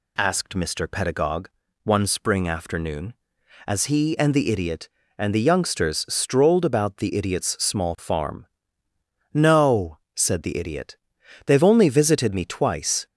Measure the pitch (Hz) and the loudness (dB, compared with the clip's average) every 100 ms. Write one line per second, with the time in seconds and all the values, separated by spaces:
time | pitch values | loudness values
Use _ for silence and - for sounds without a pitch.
0 | _ - 98 92 - 95 85 - 82 95 | _ -2 -2 -2 -6 -6 -4 -4 -6 -4
1 | 87 82 76 80 95 _ _ _ - 101 | -4 -2 -2 -4 -8 _ _ _ 0 0
2 | 101 - - 98 87 82 - 87 80 76 | 0 -2 -2 -2 -2 -6 -6 -8 -6 -8
3 | 95 - _ _ _ - - 185 - 147 | -10 -14 _ _ _ -18 -6 -6 -2 -2
4 | 156 160 147 143 92 101 85 80 - _ | -2 0 0 2 0 -2 -4 -6 -12 _
5 | _ - 104 107 123 185 165 - 80 78 | _ -6 -2 0 2 2 0 -2 -2 -2
6 | - - - 131 151 180 165 117 104 - | -6 -6 -2 4 4 4 2 0 -2 -2
7 | 104 101 95 87 - - - 107 87 82 | -4 -2 -2 -4 -4 -4 -4 -2 -4 -6
8 | - 85 71 - - _ _ _ _ _ | -4 -4 -2 -10 -20 _ _ _ _ _
9 | _ _ _ 151 160 156 143 113 85 76 | _ _ _ 2 4 6 4 2 -2 -12
10 | _ - - 90 - - 82 71 - - | _ -6 -2 -2 -4 -6 -6 -8 -12 -18
11 | _ _ _ - - 139 180 233 175 127 | _ _ _ -12 2 4 6 6 6 4
12 | 151 151 113 98 82 - 135 78 - - | 2 2 0 -2 -6 -2 -2 -2 -4 -6
13 | - | -6